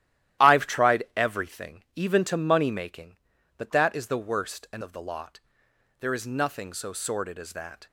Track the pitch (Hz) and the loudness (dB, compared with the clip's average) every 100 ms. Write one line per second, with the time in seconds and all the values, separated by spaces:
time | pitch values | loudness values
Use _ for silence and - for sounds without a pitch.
0 | _ _ _ _ 139 143 - - 120 120 | _ _ _ _ 8 8 4 4 4 4
1 | - - 120 104 90 - 82 80 _ - | 0 -2 0 -2 -8 -10 -16 -16 _ -6
2 | 185 196 185 170 160 160 143 101 87 - | 0 2 2 -2 2 2 2 -2 -8 -14
3 | 85 _ _ _ _ _ 110 147 160 151 | -20 _ _ _ _ _ -2 2 2 -2
4 | 117 127 104 110 92 - - 110 95 87 | -4 -4 -2 -4 -4 -12 -14 -12 -12 -10
5 | 87 82 82 - _ _ _ _ _ _ | -8 -8 -10 -20 _ _ _ _ _ _
6 | 127 127 120 131 143 - 92 87 101 92 | -6 -4 -6 -2 -2 -4 -12 -10 -10 -8
7 | - 107 92 87 85 87 82 78 - | -4 -4 -4 -8 -12 -12 -14 -16 -20